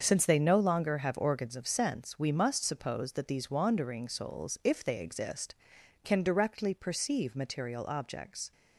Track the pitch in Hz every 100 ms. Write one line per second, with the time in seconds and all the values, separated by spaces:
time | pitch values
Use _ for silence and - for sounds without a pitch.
0 | - 196 - 151 156 202 196 170 156 147
1 | 135 - 147 135 120 123 - - 220 -
2 | - - 151 151 233 - - 147 131 117
3 | 127 - 139 139 - 139 202 220 123 117
4 | 120 - 113 - 80 - - 311 - 117
5 | 82 - 107 - - - _ - - _
6 | - 196 180 185 220 - 196 190 - 170
7 | - 285 135 135 135 - 120 120 - 143
8 | 131 - - - - _ _